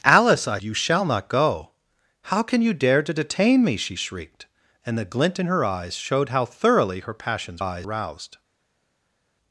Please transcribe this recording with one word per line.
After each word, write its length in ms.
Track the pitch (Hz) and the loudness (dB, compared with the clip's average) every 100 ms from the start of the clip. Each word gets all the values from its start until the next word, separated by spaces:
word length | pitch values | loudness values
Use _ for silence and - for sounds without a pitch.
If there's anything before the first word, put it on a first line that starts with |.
"Alice," 440 | 139 170 233 160 - | 8 6 6 2 0
I 100 | 101 | -6
"you 120 | 104 | -4
shall 320 | 107 - 170 185 | -6 0 0 2
not 240 | 107 - | 0 0
go." 420 | 123 151 87 80 _ _ _ _ _ | 0 2 -2 -10 _ _ _ _ _
"How 180 | - 196 | -4 -2
can 180 | 226 247 | 0 2
you 140 | 226 | 2
dare 280 | 165 127 135 | 2 2 2
to 120 | 156 | 0
detain 500 | 156 151 - 214 262 | -6 -6 0 4 4
me?" 140 | 220 101 | 4 0
she 180 | - 92 | -6 -8
shrieked, 500 | - 92 78 _ - _ _ _ - | -10 -10 -14 _ -20 _ _ _ -6
and 120 | 113 | -6
the 80 | 98 | -4
glint 340 | 120 170 185 | 0 0 0
in 60 | 175 | -2
her 180 | 180 | 0
eyes 300 | 110 92 87 | 0 -2 -6
showed 340 | - - 135 139 | -10 -2 -2 0
how 160 | 131 | -2
thoroughly 560 | 123 - 226 233 104 92 | -2 0 2 4 2 -4
her 140 | - | -10
passions 500 | 107 - 110 - 85 | -10 -6 -6 -8 -6
eyes 300 | 95 90 | -6 -6
aroused. 540 | 92 110 92 80 - - _ _ _ _ _ _ _ _ _ _ _ | -8 -6 -8 -10 -18 -20 _ _ _ _ _ _ _ _ _ _ _